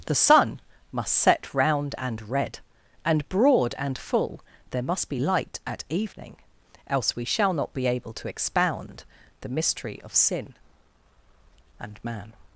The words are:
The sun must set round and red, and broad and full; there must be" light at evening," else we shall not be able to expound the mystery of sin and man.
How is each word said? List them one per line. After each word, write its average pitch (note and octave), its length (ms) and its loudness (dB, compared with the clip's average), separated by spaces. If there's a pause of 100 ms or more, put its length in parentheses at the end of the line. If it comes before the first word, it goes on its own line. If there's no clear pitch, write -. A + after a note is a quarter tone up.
The D3 100 0
sun B2+ 440 6 (320)
must A#2+ 240 -2
set - 380 2
round C#3+ 440 0
and A#2 320 -4
red, C3 300 -2 (460)
and D#3 240 2
broad F#3+ 480 4
and C3+ 200 -4
full; - 440 -2 (300)
there B2+ 100 0
must D#3+ 280 -2
be" C3+ 100 -2
light D3+ 500 0
at - 220 -8
evening," - 480 -6 (500)
else C3+ 280 0
we A#2+ 100 -4
shall G3 280 2
not D3 220 -2
be B2+ 120 0
able B2 280 0
to - 140 -8
expound A2+ 760 -2 (360)
the - 80 -8
mystery B2+ 540 -2
of - 120 -14
sin C3 400 0 (1300)
and G#2+ 220 -12
man. A2 320 -8 (200)